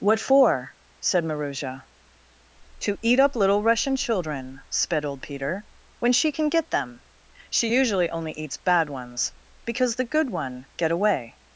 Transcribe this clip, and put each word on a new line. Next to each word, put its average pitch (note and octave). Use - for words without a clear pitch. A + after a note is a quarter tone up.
"What G#3+
for?" F3+
said -
Maroosia. C#3+
"To G3+
eat A#3+
up C#4
little G3+
Russian A3+
children," D3
sped -
old C#3
Peter, C#3+
"when A#3+
she D4+
can D4+
get E4
them. B2
She -
usually A3+
only D#3+
eats D#3
bad E3
ones, B2
because A#3
the B3+
good D4+
one C3+
get D#3+
away. E3